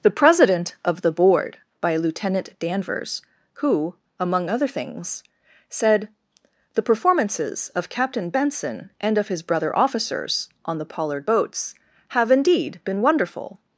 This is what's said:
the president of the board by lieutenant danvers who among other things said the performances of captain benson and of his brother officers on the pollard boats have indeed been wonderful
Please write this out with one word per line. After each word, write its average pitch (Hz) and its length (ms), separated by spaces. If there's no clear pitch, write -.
the 202 80
president 247 720
of 170 180
the 165 100
board 175 480
by 165 160
lieutenant 170 600
danvers - 640
who 180 380
among 180 300
other 254 180
things 143 560
said 214 400
the - 80
performances 226 960
of 180 120
captain 247 440
benson 190 580
and 214 200
of 208 80
his 165 160
brother 160 340
officers - 720
on 165 140
the 156 100
pollard 147 380
boats - 500
have 233 200
indeed 269 540
been 196 180
wonderful 247 560